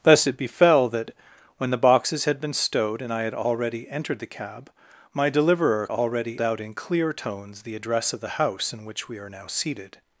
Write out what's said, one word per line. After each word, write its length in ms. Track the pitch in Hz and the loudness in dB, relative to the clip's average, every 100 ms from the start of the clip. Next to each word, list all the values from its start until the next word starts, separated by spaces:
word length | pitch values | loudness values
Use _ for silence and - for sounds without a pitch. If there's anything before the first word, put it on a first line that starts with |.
Thus 220 | - 151 | 8 8
it 120 | 143 127 | 6 -2
befell 520 | 131 - 175 151 123 | -8 4 6 6 4
that, 220 | 113 113 - - - _ _ | -2 -6 -14 -20 -20 _ _
when 120 | 127 | -4
the 80 | 123 | 4
boxes 480 | 127 127 - 151 | 6 6 4 -2
had 160 | - 139 | -2 -2
been 120 | 147 | -4
stowed, 500 | - - 127 107 110 | -2 0 0 -2 -4
and 100 | 123 | -6
I 80 | 113 | -4
had 140 | 113 | -4
already 520 | 117 117 117 117 113 123 | -2 -2 0 -2 -4 -8
entered 320 | 151 151 117 | -8 -6 -6
the 80 | - | -6
cab, 440 | - 101 110 135 _ - - _ | -10 -12 -12 -18 _ -20 -20 _
my 160 | 143 143 | -2 2
deliverer 580 | 147 156 175 156 107 104 | 4 4 4 4 2 -2
already 520 | 110 120 120 117 113 | -2 -2 -2 -4 -2
out 200 | 113 110 | -2 -2
in 120 | 107 | -8
clear 400 | 107 - 170 160 | -12 -4 -2 -2
tones 500 | 147 - 101 101 101 | -4 -8 -8 -10 -14
the 120 | 117 | -12
address 380 | 110 110 117 - | -10 -2 0 0
of 80 | 120 | -4
the 160 | 104 - | -8 -2
house 360 | 147 95 - | -2 -2 -6
in 120 | 113 107 | -6 -10
which 220 | 110 - | -10 -10
we 100 | 110 | -12
are 120 | 101 | -12
now 160 | 95 90 | -14 -6
seated. 520 | - 160 113 98 - _ _ | -4 -4 -6 -12 -20 _ _